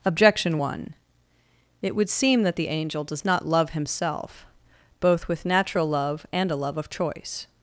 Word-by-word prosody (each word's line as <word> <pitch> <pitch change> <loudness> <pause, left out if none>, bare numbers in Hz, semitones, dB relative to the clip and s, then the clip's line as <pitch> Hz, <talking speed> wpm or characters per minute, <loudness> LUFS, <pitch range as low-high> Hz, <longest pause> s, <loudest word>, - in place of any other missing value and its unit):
Objection 185 -3 +5
one: 140 -1 -5 0.9
It - - -3
would 210 -2 +2
seem 255 -2 +4
that 175 -2 +1
the 165 -2 -2
angel 155 0 -3
does 150 +2 -8
not 180 -4 +1
love 165 0 +3
himself 150 -4 -4 0.5
both 175 -1 +3
with 170 -1 -4
natural 180 -2 +2
love 145 +1 -2
and 180 -2 0
a - - -1
love 140 +2 -4
of 155 - -6
choice. - - -5
165 Hz, 165 wpm, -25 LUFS, 150-185 Hz, 0.9 s, Objection